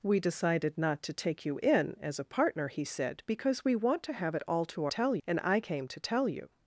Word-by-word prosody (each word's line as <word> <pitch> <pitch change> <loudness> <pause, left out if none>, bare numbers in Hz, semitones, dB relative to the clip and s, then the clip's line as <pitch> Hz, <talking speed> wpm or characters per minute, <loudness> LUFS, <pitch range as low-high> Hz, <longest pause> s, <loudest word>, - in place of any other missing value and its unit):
"We 200 -1 +4
decided 165 -3 +1
not 155 -2 +1
to 155 - -5
take 160 +1 -3
you 145 -2 -2
in 295 +2 +4
as 150 -2 -4
a 140 - -4
partner," 145 +1 +1
he 150 - -4
said, 135 -2 -4
"because 250 +4 0
we 260 -2 +4
want 245 +9 +2
to 310 - -5
have 165 - -2
it 155 - -1
all 165 0 +1
to 160 -2 -3
tell 235 - +1
and 170 -1 0
I 195 +4 +4
came 155 -11 -4
to 155 - -10
tell 245 +9 +1
you." - - -8
165 Hz, 245 wpm, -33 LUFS, 150-225 Hz, -, We